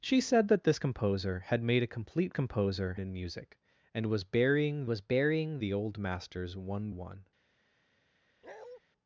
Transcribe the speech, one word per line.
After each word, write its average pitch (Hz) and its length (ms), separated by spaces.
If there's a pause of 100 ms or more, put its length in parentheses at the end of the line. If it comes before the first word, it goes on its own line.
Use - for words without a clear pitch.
She - 180
said 226 280
that 208 160
this 156 160
composer 98 640
had 117 220
made 120 200
a 117 60
complete 156 420
composer 98 680
in 95 140
music - 460 (340)
and 110 140
was 107 160
burying 143 640
was 113 140
burying 151 600
the 101 120
old 101 260
masters 90 600
one 101 320
one. 92 360 (1800)